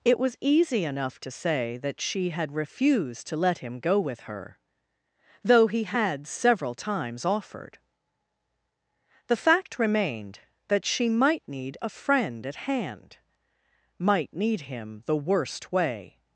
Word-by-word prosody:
It 245 0 +6
was 255 0 -1
easy 285 - +3
enough 135 -4 -4
to 130 - -10
say 125 -5 -2
that 140 +2 -6
she 185 -2 -1
had 155 -3 -4
refused 155 - 0
to 155 - -4
let 180 +1 +2
him 125 0 -9
go 185 +9 +3
with 135 - -4
her, 105 -3 -11 0.9
though 235 -2 +8
he 225 +1 -1
had 190 - -1
several 170 - +2
times 120 - -5
offered. 200 +4 -3 1.5
The 240 - +3
fact 330 +9 +4
remained 185 - 0 0.3
that 205 -1 +2
she 240 - +2
might 270 +8 +3
need 135 -1 -8
a 225 - -3
friend 210 - 0
at 140 - -8
hand, 270 -2 -4 0.8
might 185 -4 +2
need 215 +3 -1
him 115 -6 -10
the 155 - +1
worst 165 0 -2
way. 120 - -2
175 Hz, 145 wpm, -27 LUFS, -, 1.5 s, though